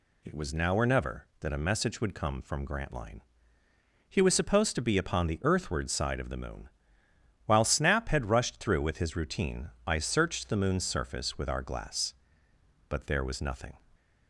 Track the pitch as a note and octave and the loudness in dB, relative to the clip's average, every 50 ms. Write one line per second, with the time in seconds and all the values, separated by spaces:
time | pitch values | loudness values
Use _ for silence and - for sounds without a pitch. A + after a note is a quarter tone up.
0 | _ _ _ _ _ - - D2+ D2+ C#2 D#2 D#2+ E2+ F2 F#2 G#2+ A#2+ A#2+ C3 B2+ | _ _ _ _ _ -12 -8 -8 -6 -4 -2 0 2 2 4 4 4 4 4 2
1 | - B1 A1+ - - _ _ _ - D#2 C#2+ C#2+ D2+ F2 G#2+ - - A#2+ - - | 2 0 -8 -10 -16 _ _ _ -4 -2 -2 0 0 0 0 0 -2 -4 -2 -2
2 | A#2+ G2+ - - - D2 C2+ C2 - - D2+ C#2 C#2 C2+ C#2+ C#2 C#2 - C2 B1 | -4 -4 -4 -4 -4 -4 -4 -4 -6 -6 -6 -6 -4 -4 -4 -6 -6 -6 -8 -10
3 | A1+ A1 A#1 - _ _ _ _ _ _ _ _ _ _ _ _ _ _ _ _ | -10 -10 -14 -18 _ _ _ _ _ _ _ _ _ _ _ _ _ _ _ _
4 | _ _ - G3+ F#3+ F#3 - - - - G3+ G3+ A3 - - - A#2+ A#2 G#2 F#2 | _ _ 2 4 4 6 4 2 2 4 4 4 4 2 -2 -2 0 2 2 2
5 | F2 - - F2+ F2 D#2+ E2 - - C#3+ F3+ F#3+ F2 - E2+ D2 C#2 C2 - - | 2 2 0 2 2 2 0 0 2 2 2 2 0 -2 -2 -2 -2 -2 -2 -2
6 | D#2+ C2+ C2+ B1+ B1 B1 C2 B1 B1 A#1 G#1+ G1+ - - _ _ _ _ _ _ | -2 -2 -2 -4 -6 -6 -6 -8 -8 -10 -12 -14 -16 -20 _ _ _ _ _ _
7 | _ _ _ _ _ _ _ _ _ - A2 A2 A2+ - - - D3+ E3+ G3+ G#3 | _ _ _ _ _ _ _ _ _ 4 6 6 6 6 4 4 4 4 4 4
8 | G3 - D#3+ D3+ A#2 F#2+ A2 A#2+ A#2+ - - - - A#2+ F#2+ C#2+ C#2+ D#2+ D#2 - | 2 2 0 0 4 4 4 4 4 2 -6 -4 0 2 2 4 2 0 0 0
9 | F2 D#2+ - F2+ D#2 - - - F2+ C2+ A#1+ A#1+ C2+ - - - - - E2 D#2+ | -2 -2 0 -4 -4 -4 -2 -4 -4 -2 -4 -6 -8 -10 -14 -10 -4 -2 -2 -2
10 | - - - D#3 E3 E3 - - - - A2+ G#2 G2 F#2+ F#2 F#2 - - - C#2 | -2 0 2 2 0 0 -2 -8 -4 -2 0 2 2 2 2 0 -2 -2 -4 -4
11 | A#1+ - - B1 B1+ - - - C#2+ C2 C2 C2 C2 - C2 A#1+ G#1+ - - - | -4 -4 -6 -6 -6 -6 -6 -4 -4 -4 -2 -4 -4 -6 -6 -8 -8 -6 -4 -4
12 | - - - _ _ _ _ _ _ _ _ _ _ _ _ _ _ _ D2 C#2+ | -4 -4 -6 _ _ _ _ _ _ _ _ _ _ _ _ _ _ _ -6 -6
13 | - - D2+ C#2 C2 C2 C2+ - D2 C#2 B1+ - - - - - _ _ _ _ | -2 -2 -2 0 0 -2 -4 -4 -4 -4 -4 -6 -10 -16 -16 -20 _ _ _ _
14 | _ _ _ _ _ | _ _ _ _ _